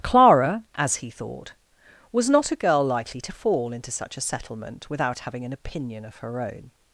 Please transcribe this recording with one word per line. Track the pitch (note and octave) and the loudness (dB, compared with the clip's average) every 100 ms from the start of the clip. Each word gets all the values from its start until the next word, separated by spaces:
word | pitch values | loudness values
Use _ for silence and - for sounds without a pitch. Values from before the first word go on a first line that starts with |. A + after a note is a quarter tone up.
Clara, | - B3 B3+ D3 C3+ A3 - | 4 8 10 8 4 -2 -8
as | - C#3+ | -4 -2
he | - A#2+ | -2 -8
thought, | - A2+ B2 - - _ _ - - _ | -12 -12 -12 -16 -20 _ _ -20 -20 _
was | A#3 A#3+ | -2 4
not | C#4+ - | 4 2
a | D#4+ | 0
girl | F#3+ D3 | 2 4
likely | C#3 A#2+ A#2 B2+ | 4 0 -4 -12
to | - | -12
fall | - A3+ D#3+ A#2+ | -4 0 0 -2
into | A#2 C3 | -8 -8
such | - - - | -8 -8 -8
a | |
settlement | - A#2+ - A2+ A2+ A#2 - | -6 -8 -8 -12 -12 -14 -10
without | D3 C3 B2 | -4 -4 -4
having | - B2 | -10 -8
an | B2 | -10
opinion | C3+ - E3 B2+ A2 G#2+ | -8 -10 -8 -8 -10 -14
of | - | -12
her | A2+ B2 | -8 -6
own. | A2+ G#2 - _ _ | -8 -10 -18 _ _